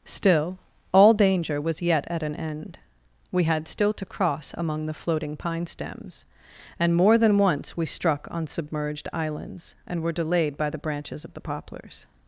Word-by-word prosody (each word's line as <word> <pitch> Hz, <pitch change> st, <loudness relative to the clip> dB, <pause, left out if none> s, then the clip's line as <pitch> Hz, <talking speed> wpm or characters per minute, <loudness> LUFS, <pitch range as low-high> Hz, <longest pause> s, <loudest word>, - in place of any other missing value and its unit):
Still, 180 Hz, -2 st, +3 dB, 0.4 s
all 200 Hz, +4 st, +10 dB
danger 190 Hz, -8 st, +2 dB
was 160 Hz, +2 st, -2 dB
yet 170 Hz, -4 st, +2 dB
at 170 Hz, -2 st, -3 dB
an 150 Hz, -1 st, -3 dB
end. 155 Hz, -1 st, -7 dB, 0.5 s
We 180 Hz, -1 st, +2 dB
had 160 Hz, -1 st, 0 dB
still 210 Hz, 0 st, +1 dB
to 195 Hz, -, -8 dB
cross 155 Hz, -6 st, -1 dB
among 155 Hz, -2 st, -3 dB
the 155 Hz, -, -4 dB
floating 155 Hz, -2 st, -3 dB
pine 170 Hz, +1 st, -4 dB
stems, -, -, -8 dB, 0.5 s
and 170 Hz, 0 st, +3 dB
more 200 Hz, +6 st, +7 dB
than 220 Hz, -3 st, +5 dB
once 190 Hz, -8 st, +1 dB
we 165 Hz, -, 0 dB
struck 155 Hz, -2 st, 0 dB
on 165 Hz, -2 st, -4 dB
submerged 150 Hz, -1 st, -4 dB
islands, 160 Hz, +1 st, -6 dB
and 175 Hz, -2 st, -3 dB
were 165 Hz, +1 st, -1 dB
delayed 165 Hz, -3 st, 0 dB
by 150 Hz, -1 st, 0 dB
the 155 Hz, -, -6 dB
branches 150 Hz, 0 st, -5 dB
of -, -, -13 dB
the -, -, -12 dB
poplars. -, -, -8 dB
165 Hz, 175 wpm, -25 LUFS, 150-175 Hz, 0.5 s, all